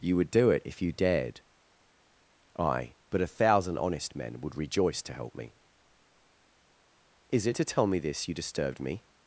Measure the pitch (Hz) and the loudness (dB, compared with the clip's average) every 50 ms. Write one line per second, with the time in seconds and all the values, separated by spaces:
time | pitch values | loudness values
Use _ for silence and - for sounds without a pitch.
0 | - 87 90 90 87 73 - 113 127 113 82 - - - - - 92 85 80 - | 2 2 2 2 2 4 4 4 6 6 4 2 0 -6 -6 -4 -4 -4 0 2
1 | 95 92 90 73 64 58 - - _ _ _ _ _ _ _ _ _ _ _ _ | 2 2 2 2 0 -4 -10 -14 _ _ _ _ _ _ _ _ _ _ _ _
2 | _ _ _ _ _ _ _ _ _ _ _ - 85 76 64 64 64 58 - _ | _ _ _ _ _ _ _ _ _ _ _ 0 0 2 2 0 -4 -8 -14 _
3 | _ _ - 92 90 85 - - 113 110 107 101 87 90 85 - 80 92 87 76 | _ _ 0 0 0 -2 0 2 4 6 6 4 4 0 -2 -2 -2 -2 -2 -4
4 | - - - 71 62 58 58 60 69 73 65 - 76 71 - 98 92 85 71 - | -6 -10 -8 -8 -8 -8 -8 -8 -10 -8 -6 -6 -6 -2 0 2 2 2 0 -2
5 | - - 60 64 60 58 - - 58 55 - _ _ _ _ _ _ _ _ _ | -10 -10 -10 -10 -10 -10 -10 -12 -14 -14 -18 _ _ _ _ _ _ _ _ _
6 | _ _ _ _ _ _ _ _ _ _ _ _ _ _ _ _ _ _ _ _ | _ _ _ _ _ _ _ _ _ _ _ _ _ _ _ _ _ _ _ _
7 | _ _ _ _ _ _ - 120 98 117 117 - 160 - - - 113 98 95 87 | _ _ _ _ _ _ 0 2 2 0 0 0 -2 0 2 2 2 4 2 0
8 | 73 78 71 - - - 80 78 80 - - - 76 69 64 - 65 65 78 113 | 0 -2 -4 -4 -6 -6 -6 -6 -8 -6 -4 -2 -2 -2 -4 -6 -6 -6 -6 -8
9 | _ _ _ _ _ | _ _ _ _ _